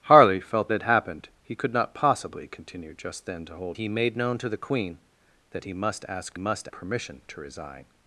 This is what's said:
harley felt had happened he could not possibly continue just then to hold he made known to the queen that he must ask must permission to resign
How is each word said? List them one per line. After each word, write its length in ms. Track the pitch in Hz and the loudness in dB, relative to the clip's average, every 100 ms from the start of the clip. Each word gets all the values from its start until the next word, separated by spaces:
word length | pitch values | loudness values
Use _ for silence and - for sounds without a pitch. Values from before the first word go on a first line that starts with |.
harley 340 | - 151 110 95 | 12 12 12 6
felt 300 | - 113 101 | -2 -2 0
had 120 | 107 | -2
happened 460 | 113 117 - 78 - _ | 2 2 2 -12 -14 _
he 140 | - 117 | -14 -6
could 160 | 131 | -2
not 220 | 120 113 | 0 -2
possibly 520 | - 147 120 85 78 73 | 2 2 2 -4 -12 -14
continue 460 | - 82 90 80 | -16 -14 -14 -14
just 320 | 76 90 - - | -12 -12 -10 -10
then 200 | 87 82 | -10 -12
to 100 | 82 | -10
hold 220 | 90 | -10
he 140 | 85 110 | -6 -4
made 300 | 107 117 117 | 0 -2 0
known 200 | 123 120 | -4 -2
to 120 | 120 | -6
the 80 | 107 | -6
queen 420 | - 135 92 85 _ _ _ _ _ | -4 -4 -4 -10 _ _ _ _ _
that 120 | - | -12
he 100 | 98 | -10
must 320 | 90 107 - - | -4 -4 -4 -10
ask 300 | 92 90 - | -10 -10 -6
must 320 | 98 104 - | -4 -4 -8
permission 560 | - 90 120 - 73 - | -14 -8 -6 -8 -16 -18
to 120 | - | -16
resign 460 | 73 78 73 67 67 _ | -14 -14 -14 -16 -20 _